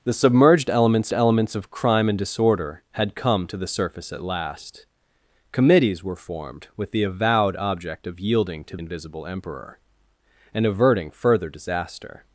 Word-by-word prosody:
The 120 - -1
submerged 135 +5 +6
elements 115 -2 +2
elements 115 -2 +2
of 100 - -8
crime 110 -3 +1
and 100 - -2
disorder 100 -5 -1
had 105 -2 -3
come 110 -8 0
to 105 - -10
the 95 -1 -7
surface - - -5
at - - -10
last. 85 -5 -8 0.7
Committees 125 - +4
were 90 -2 -7
formed, 80 -7 -12
with 105 -2 -7
the 110 - 0
avowed 105 0 +1
object 90 -5 -6
of 90 0 -10
yielding 100 -7 -1
to - - -13
Invisible 80 -2 -11
Emperor, 90 +1 -11 0.8
and 110 0 0
averting 105 -5 +2
further 115 -8 +1
disaster. 85 +4 -9
100 Hz, 150 wpm, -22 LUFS, 90-115 Hz, 0.8 s, submerged